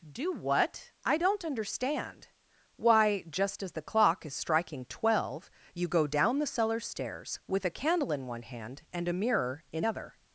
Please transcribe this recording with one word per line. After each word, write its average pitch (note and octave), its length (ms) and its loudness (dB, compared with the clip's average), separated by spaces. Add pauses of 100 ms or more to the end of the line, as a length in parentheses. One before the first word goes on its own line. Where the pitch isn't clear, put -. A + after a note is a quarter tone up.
Do B3 220 -4
what? D#3 600 0 (140)
I C#4 120 2
don't F#4+ 280 0
understand."" G#3 840 -4 (460)
Why, G#3+ 540 4
just F#3 320 -2
as F#3+ 120 -6
the D#3 100 -6
clock F#3 420 4
is D3 80 -8
striking D#3 520 0
twelve, D#3+ 680 0 (240)
you F3 120 0
go D#3 200 4
down D#3+ 320 2
the D4 80 0
cellar A3+ 320 0
stairs, - 680 -8
with F#3+ 180 0
a F3+ 40 2
candle D4+ 420 0
in C3+ 140 -2
one A#2+ 160 -6
hand A#2 500 -10
and F3 160 -2
a F3 60 0
mirror F3 640 0
in D#3+ 120 -2
other." F3+ 320 -6 (160)